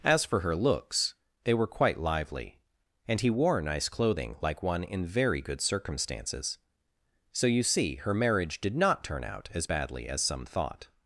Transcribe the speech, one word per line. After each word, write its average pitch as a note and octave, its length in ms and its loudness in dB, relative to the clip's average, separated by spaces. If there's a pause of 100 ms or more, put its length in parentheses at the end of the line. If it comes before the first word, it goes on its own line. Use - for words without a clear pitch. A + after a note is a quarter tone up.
As D#3 220 4
for G#2+ 160 0
her E2+ 140 2
looks, G2 600 0 (280)
they A#2 100 2
were A2+ 140 2
quite - 320 2
lively, D#2 600 -4 (480)
and A2 140 0
he B2 80 4
wore B2+ 320 2
nice D2+ 280 -2
clothing F2+ 520 0
like D#2 220 -2
one F2 200 0
in F#2 220 -4
very F#2+ 360 0
good C#2 200 -6
circumstances. - 960 -4 (760)
So - 140 0
you B2 160 4
see F#2 340 0
her G2+ 180 -2
marriage G2+ 460 2
did G2+ 160 -2
not F3+ 280 2
turn C#2+ 200 -4
out G2 280 -10
as E2 140 -2
badly B1+ 440 -4
as C2 140 -4
some C2 240 -2
thought." - 440 -6 (160)